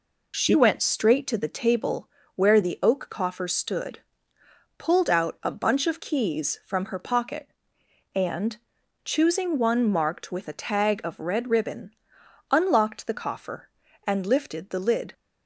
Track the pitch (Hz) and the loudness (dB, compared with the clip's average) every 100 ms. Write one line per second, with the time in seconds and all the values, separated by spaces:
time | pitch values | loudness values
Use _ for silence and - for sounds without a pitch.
0 | _ _ _ - - 311 233 - - - | _ _ _ -4 2 6 4 4 -4 0
1 | 220 277 - 220 - - 233 240 160 127 | 4 2 0 -4 -4 -2 0 0 0 -4
2 | - _ _ - 196 214 180 - 208 277 | -8 _ _ 0 6 6 4 2 2 2
3 | - - 180 - 180 - - 180 - - | -4 -4 -4 -4 -6 -6 -4 -4 -6 -12
4 | _ _ _ _ _ _ _ _ - 359 | _ _ _ _ _ _ _ _ 2 2
5 | 339 170 165 - - 202 - 269 330 320 | 4 2 0 -4 -6 -2 0 0 -2 -4
6 | - 285 208 151 143 - _ 190 190 185 | -4 -2 0 -2 -4 -8 _ -4 -4 -8
7 | - 247 233 - - _ _ _ _ _ | -2 -2 -2 -10 -12 _ _ _ _ _
8 | _ 196 180 160 214 - _ _ _ _ | _ -2 -2 -2 -4 -6 _ _ _ _
9 | - - 330 349 370 285 226 240 226 185 | -6 2 2 2 -2 0 2 2 2 2
10 | 151 - - 180 175 - - 208 208 214 | 0 -2 -8 -8 -8 -12 -4 0 0 0
11 | - 208 165 208 247 226 - 104 170 _ | -4 -6 -4 -4 0 0 0 -8 -14 _
12 | _ _ - _ _ 302 381 277 214 - | _ _ -20 _ _ 2 4 4 2 -4
13 | - 226 156 117 - 113 - _ _ _ | -8 -4 -6 -6 -10 -12 -14 _ _ _
14 | - 202 185 277 - 160 190 185 196 208 | -4 -2 2 0 0 -10 -6 -2 0 0
15 | - - _ _ | -2 -14 _ _